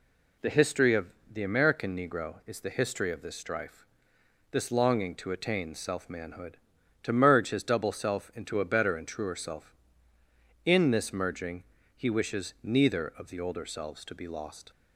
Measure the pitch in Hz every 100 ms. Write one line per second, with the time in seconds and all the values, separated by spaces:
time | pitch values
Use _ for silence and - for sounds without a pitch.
0 | _ _ _ _ 113 143 147 - 127 110
1 | 92 _ _ 107 98 113 156 - 98 90
2 | 87 85 78 - - 95 95 - 123 -
3 | 95 80 80 - - 82 80 - _ _
4 | _ _ _ _ _ 135 - 120 123 120
5 | 92 82 92 92 - 104 82 78 - 90
6 | - 87 82 92 87 - _ _ _ _
7 | - 117 139 131 98 101 - 117 104 -
8 | 107 101 - - 92 107 92 113 104 82
9 | 82 - 101 87 - 78 - _ _ _
10 | _ _ _ _ _ _ - 185 156 113
11 | - 95 92 85 90 87 - _ _ _
12 | 127 110 104 104 90 _ 98 123 139 95
13 | 78 - 87 90 90 85 78 - 78 71
14 | - 80 87 80 78 - - _ _